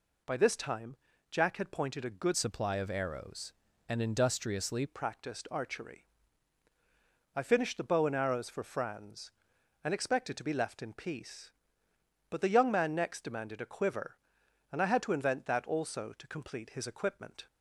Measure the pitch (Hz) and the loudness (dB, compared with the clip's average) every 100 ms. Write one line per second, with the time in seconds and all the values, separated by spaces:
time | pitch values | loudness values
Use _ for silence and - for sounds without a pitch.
0 | _ _ - 127 220 - 147 110 113 135 | _ _ -6 4 4 4 -4 -6 -6 -16
1 | _ _ _ - 170 - 190 - 139 139 | _ _ _ 2 2 2 -6 -2 -2 -2
2 | 123 98 175 175 117 - 104 98 98 95 | -6 0 0 2 0 0 0 0 0 -2
3 | 92 71 - - - _ _ _ - 117 | -2 -4 -10 -12 -14 _ _ _ -4 0
4 | 113 110 127 - 117 98 - 120 139 - | 0 4 4 4 -2 -2 -2 -2 -4 -2
5 | 123 - 127 127 - 156 139 - 123 - | -6 -4 -10 -10 -6 -6 -4 -8 -10 -16
6 | _ _ _ _ _ _ _ _ _ _ | _ _ _ _ _ _ _ _ _ _
7 | _ _ _ 143 135 240 247 - - 170 | _ _ _ -6 4 4 4 -4 2 4
8 | 151 139 135 123 120 - - - 117 104 | 4 4 2 2 -2 -8 -6 -4 -4 -6
9 | 104 110 - _ _ _ _ _ 151 196 | -14 -16 -18 _ _ _ _ _ -4 -2
10 | - 254 - 165 135 139 113 - 113 - | 2 0 0 -6 -2 0 0 -2 -12 -8
11 | - 139 - - - _ _ _ _ _ | -8 -8 -10 -18 -20 _ _ _ _ _
12 | _ _ _ 165 196 220 262 202 160 156 | _ _ _ -2 6 8 8 4 2 2
13 | 170 - - 117 110 107 117 - 196 110 | -2 -4 -8 -6 -6 -8 -10 0 0 0
14 | - - _ _ _ _ _ 143 185 240 | -8 -12 _ _ _ _ _ 0 4 4
15 | - 160 135 131 - 123 - 160 156 - | 2 2 2 0 0 0 2 -2 -2 -6
16 | 110 - - 156 - 127 110 139 120 - | -8 -10 -12 -10 -8 -10 -8 -8 -8 -2
17 | 202 - 113 - - _ | -2 -2 -16 -16 -20 _